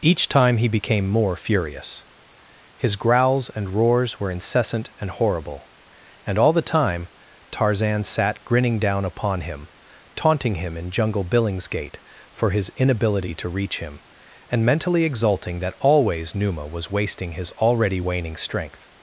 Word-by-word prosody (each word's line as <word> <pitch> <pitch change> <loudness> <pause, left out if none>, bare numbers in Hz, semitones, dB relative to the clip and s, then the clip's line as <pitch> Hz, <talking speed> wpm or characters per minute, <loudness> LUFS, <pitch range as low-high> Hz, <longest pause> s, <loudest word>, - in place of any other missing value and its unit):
Each 170 +4 +5
time 125 -3 +4
he 120 +2 +2
became 105 -2 0
more 100 -2 +1
furious. 85 -9 -2 0.7
His 100 - 0
growls 125 +4 +3
and 100 -3 -6
roars 115 +4 +1
were 100 -2 -3
incessant 110 +5 +3
and 100 -3 -6
horrible - - -3 0.6
and 100 +1 -2
all 150 +7 +6
the 170 - +2
time 125 - 0 0.4
Tarzan 105 0 0
sat - - +1
grinning 120 -2 +2
down 100 -2 0
upon 95 +1 -3
him, 75 -2 -10 0.5
taunting 140 -9 +1
him 85 -1 -7
in 90 +2 -8
jungle 110 0 0
billingsgate 95 -1 -2 0.3
for 110 - -1
his 100 -1 0
inability 105 -9 +1
to 90 - -5
reach 100 +2 -3
him 75 -3 -11 0.5
and 115 -2 +1
mentally 165 +6 +2
exulting 105 - 0
that 90 +1 -5
always 110 - +3
Numa 95 -8 -3
was 85 +1 -7
wasting 100 -3 -1
his 90 +1 -2
already 110 -5 +1
waning 90 -3 -4
strength. - - -4
105 Hz, 150 wpm, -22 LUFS, 90-120 Hz, 0.7 s, all